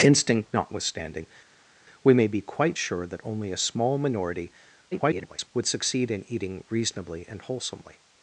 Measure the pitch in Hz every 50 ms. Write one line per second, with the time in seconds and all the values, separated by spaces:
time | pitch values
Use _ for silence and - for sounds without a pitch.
0 | - 139 143 - - - 117 113 104 _ - 110 85 - - 98 - - - -
1 | 80 78 78 80 82 - - - - _ _ _ _ _ _ _ - - - -
2 | _ 135 127 123 113 107 104 101 - - - - 143 170 165 - - - 101 87
3 | 87 87 90 - - 117 107 107 107 98 90 85 - - - 117 117 127 139 143
4 | 143 143 120 104 90 87 87 87 85 85 _ - - - - - _ _ 180 175
5 | - 147 165 185 170 - - - - _ _ 123 113 - - 113 - - - 131
6 | 127 113 110 98 95 - 120 107 98 92 95 90 - _ 113 113 113 110 - 104
7 | 87 82 82 82 87 - 110 95 - - 127 123 - - - 98 87 - - _
8 | _ _ _ _